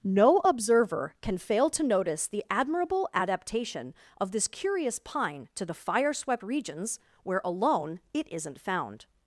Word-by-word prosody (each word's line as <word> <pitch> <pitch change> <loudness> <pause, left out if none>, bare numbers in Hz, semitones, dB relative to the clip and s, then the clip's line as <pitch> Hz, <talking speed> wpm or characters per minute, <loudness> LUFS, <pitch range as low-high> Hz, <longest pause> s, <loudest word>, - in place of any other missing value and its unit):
No 210 - +7
observer 235 - +4
can 195 -4 -3
fail 225 - +3
to 315 0 0
notice 185 - +2
the 210 0 -4
admirable 350 +8 +1
adaptation 185 - -2 0.3
of 200 -1 -2
this 220 -2 +2
curious 350 - -2
pine 145 - -4
to - - -5
the 170 -3 -7
fire 260 - +1
swept 260 -6 -2
regions 220 - -4 0.2
where 190 0 0
alone 180 - 0 0.2
it 310 +1 -2
isn't 155 -4 -8
found. 175 - -4
215 Hz, 150 wpm, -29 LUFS, 185-275 Hz, 0.3 s, No